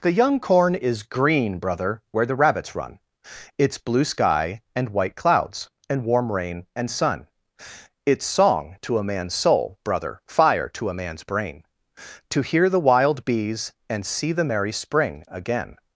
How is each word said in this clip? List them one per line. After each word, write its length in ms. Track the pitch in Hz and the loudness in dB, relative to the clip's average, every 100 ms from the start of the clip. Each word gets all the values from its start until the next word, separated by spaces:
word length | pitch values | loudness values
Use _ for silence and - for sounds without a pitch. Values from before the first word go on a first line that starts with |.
"The 120 | 175 | 2
young 260 | 175 262 277 | 2 2 2
corn 340 | - 180 180 | 4 4 4
is 300 | 180 123 113 | 2 0 -2
green, 560 | 104 127 139 156 110 90 | -6 0 2 4 2 -2
brother, 420 | 95 87 92 110 _ | -4 -2 -2 -4 _
where 160 | 110 | -2
the 100 | 120 | 0
rabbits 380 | 131 151 101 - | 4 4 2 -4
run. 240 | 85 64 - _ _ - - - - | -8 -8 -14 _ _ -20 -20 -14 0
It's 180 | 139 - | 0 0
blue 260 | - 120 | -2 0
sky, 600 | 147 - 101 78 82 107 _ | 0 0 2 2 -2 -6 _
and 140 | 123 127 | -4 -2
white 260 | 101 95 | 0 -2
clouds, 540 | - 170 151 - - - _ _ | 0 2 2 0 -8 -16 _ _
and 180 | 139 | -4
warm 260 | 113 120 123 | 2 0 2
rain 340 | 98 87 87 90 | -2 -2 -8 -10
and 140 | 117 120 | -8 -6
sun. 380 | - 156 76 - _ _ _ - - - _ | -2 -2 -2 -10 _ _ _ -20 -20 -20 _
It's 220 | - 135 | 0 0
song 520 | - - 196 87 73 92 | 0 2 4 2 -4 -14
to 160 | - 113 | -4 -2
a 60 | |
man's 320 | 101 98 87 | -2 -4 -4
soul, 420 | - 175 113 55 - | 0 2 2 0 -8
brother, 400 | - 90 76 57 | -4 -2 -4 -10
fire 440 | _ - 160 101 69 | _ 2 4 2 -2
to 200 | - 107 | -6 -6
a 80 | 90 | -4
man's 260 | 87 80 | -8 -10
brain, 420 | - 101 98 73 _ _ _ - - - _ | -6 -4 -4 -10 _ _ _ -20 -20 -20 _
To 100 | 147 | -2
hear 260 | 127 160 185 | 0 2 2
the 120 | 185 | 4
wild 460 | 143 123 139 139 | 4 4 4 0
bees 480 | - 117 107 110 - _ _ | -2 -2 -2 -6 -10 _ _
and 160 | 107 | -6
see 280 | 98 - 151 | -4 -6 -4
the 180 | 165 156 | -2 0
merry 220 | 107 101 | 0 -2
spring 520 | - - 147 127 73 - | -4 -2 0 0 -6 -14
again. 500 | 92 87 120 64 - _ | -10 -4 -4 -4 -14 _